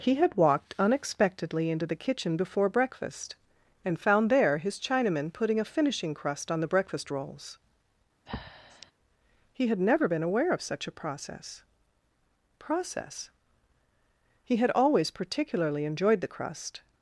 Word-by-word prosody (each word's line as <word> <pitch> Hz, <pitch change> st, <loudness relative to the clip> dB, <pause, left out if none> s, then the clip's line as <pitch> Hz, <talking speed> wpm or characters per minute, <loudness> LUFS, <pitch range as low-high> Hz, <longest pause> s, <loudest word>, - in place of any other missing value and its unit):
He 255 Hz, +1 st, +3 dB
had 350 Hz, +4 st, +3 dB
walked 155 Hz, -5 st, +4 dB
unexpectedly 190 Hz, -, +1 dB
into 165 Hz, +1 st, -2 dB
the 165 Hz, -, -4 dB
kitchen 225 Hz, -5 st, -2 dB
before 200 Hz, +3 st, +1 dB
breakfast, 250 Hz, +6 st, -2 dB, 0.5 s
and 170 Hz, -4 st, -2 dB
found 210 Hz, +3 st, +4 dB
there 205 Hz, -, +5 dB
his 195 Hz, +5 st, -5 dB
Chinaman 215 Hz, -, 0 dB
putting 220 Hz, +3 st, 0 dB
a 215 Hz, -, -1 dB
finishing 215 Hz, -, -1 dB
crust 145 Hz, +2 st, -5 dB
on 165 Hz, -1 st, -1 dB
the 165 Hz, -, -1 dB
breakfast 175 Hz, -5 st, -1 dB
rolls. 140 Hz, -1 st, -9 dB, 1.9 s
He 255 Hz, -2 st, -1 dB
had 225 Hz, -5 st, 0 dB
never 280 Hz, -, +4 dB
been 165 Hz, -2 st, -1 dB
aware 230 Hz, -, +2 dB
of -, -, -4 dB
such -, -, -6 dB
a -, -, -8 dB
process -, -, -10 dB, 1.0 s
process. 350 Hz, +4 st, -6 dB, 1.2 s
He 250 Hz, -, +2 dB
had 245 Hz, +2 st, +3 dB
always 245 Hz, -, +4 dB
particularly 170 Hz, -, -3 dB
enjoyed 185 Hz, +9 st, +2 dB
the -, -, -3 dB
crust. -, -, -9 dB
195 Hz, 140 wpm, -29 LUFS, 160-250 Hz, 1.9 s, there